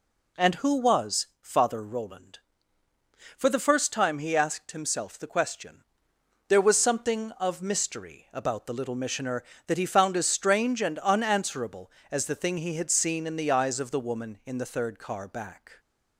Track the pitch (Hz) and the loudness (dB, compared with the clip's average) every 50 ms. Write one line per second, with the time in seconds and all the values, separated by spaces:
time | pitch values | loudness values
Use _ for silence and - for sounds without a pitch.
0 | _ _ _ _ _ _ _ - 180 180 180 - - 285 285 269 240 247 220 151 | _ _ _ _ _ _ _ 2 2 2 2 2 0 2 2 4 6 6 6 4
1 | 107 107 - - - _ _ _ _ - - 147 123 117 123 113 107 104 110 123 | 2 0 -4 -4 -4 _ _ _ _ 0 4 4 4 4 2 -6 -8 -6 -6 -6
2 | 113 95 95 90 92 95 - - _ _ _ _ _ _ _ _ _ _ _ _ | -6 -6 -12 -20 -20 -20 -20 -20 _ _ _ _ _ _ _ _ _ _ _ _
3 | _ _ _ _ - - - _ - 269 247 247 - - 294 285 - - - 220 | _ _ _ _ -20 -20 -10 _ 0 2 2 2 2 2 2 2 2 -2 0 2
4 | 202 170 151 143 147 160 160 156 151 156 - - _ - - 156 151 - - 135 | 2 2 2 -2 -2 2 2 2 2 2 -2 -10 _ -14 -12 -8 -6 -4 -4 -4
5 | 107 95 - - - 151 - 170 156 - - - - 139 - _ _ _ _ _ | -6 -10 -12 -14 -14 -4 -2 -2 -2 -2 -4 -14 -16 -18 -20 _ _ _ _ _
6 | _ _ _ _ _ _ _ _ _ _ 196 202 190 214 208 - - 247 233 226 | _ _ _ _ _ _ _ _ _ _ 4 6 6 6 4 6 4 2 2 0
7 | 233 240 226 220 220 220 - - 190 185 175 160 185 196 202 - - - - 117 | -2 -2 -2 -2 -6 -10 -6 -2 -2 -2 -2 -4 -4 -2 -2 -2 -2 -4 -6 -12
8 | 92 85 76 67 _ _ - 131 - 127 113 104 _ - 120 120 131 123 123 127 | -12 -14 -18 -20 _ _ -12 -4 -2 -2 -4 -4 _ -8 -6 -6 -4 -6 -4 -4
9 | 131 127 - - 135 127 123 120 - - - - _ - 165 165 185 170 - 196 | -4 -4 -4 -4 -4 -4 -4 -6 -6 -10 -20 -20 _ -2 -2 -2 -2 2 4 4
10 | 190 190 185 185 160 - - - - 196 196 214 233 247 254 226 214 165 156 151 | 4 4 2 0 0 0 -2 2 4 4 4 4 4 0 0 0 -2 -2 -2 -2
11 | 156 190 196 214 233 220 208 202 185 - - 135 120 104 95 92 92 _ _ _ | 2 2 2 2 4 2 2 0 0 -4 -4 -4 -6 -6 -6 -12 -16 _ _ _
12 | _ _ 143 143 135 - 147 - - 180 180 170 160 175 160 160 170 - - - | _ _ -4 -4 -2 -2 -4 -2 -2 -4 -2 -2 -4 -4 -4 -4 -2 0 0 2
13 | - 165 165 165 160 160 160 160 156 147 135 127 131 135 123 131 139 123 - 139 | 2 0 -2 -2 -4 -4 -6 -4 0 2 2 4 2 0 -2 -4 -4 -2 -4 -4
14 | 120 120 117 113 117 113 104 - _ 131 127 123 123 - - 131 120 117 107 _ | -2 -2 -4 -4 -6 -10 -12 -14 _ -8 -6 -6 -6 -4 -4 -4 -4 -4 -6 _
15 | - - 113 98 98 98 - 120 107 95 82 - _ - - _ _ _ _ _ | -8 -8 -8 -8 -8 -10 -10 -10 -10 -10 -14 -20 _ -20 -20 _ _ _ _ _
16 | _ _ _ | _ _ _